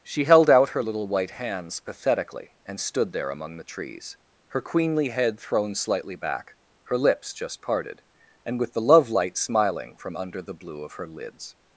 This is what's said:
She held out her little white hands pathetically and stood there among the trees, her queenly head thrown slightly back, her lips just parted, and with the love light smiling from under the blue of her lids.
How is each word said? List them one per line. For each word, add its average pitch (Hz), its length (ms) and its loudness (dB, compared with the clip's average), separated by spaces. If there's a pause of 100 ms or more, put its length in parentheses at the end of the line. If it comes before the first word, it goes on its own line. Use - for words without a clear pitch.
She 147 220 -4
held 160 240 10
out 135 200 8
her 131 140 -2
little 107 260 -2
white 95 240 0
hands 95 480 -6
pathetically - 760 -4 (100)
and 98 140 -10
stood 104 340 -2
there 76 160 -4
among 78 280 -8
the 82 60 -14
trees, - 540 -12 (320)
her 131 120 -2
queenly 160 480 0
head 117 300 0
thrown 104 360 0
slightly 95 400 -2
back, 76 380 -6 (320)
her 123 120 -4
lips 127 380 0
just - 260 -10
parted, 90 420 -6 (440)
and 123 120 -4
with 117 140 -4
the 117 80 -4
love 131 300 6
light 92 260 0
smiling 92 640 -2
from - 180 -10
under 92 260 -8
the 90 120 -12
blue 80 300 -10
of 73 100 -14
her 90 120 -8
lids. 73 500 -14 (200)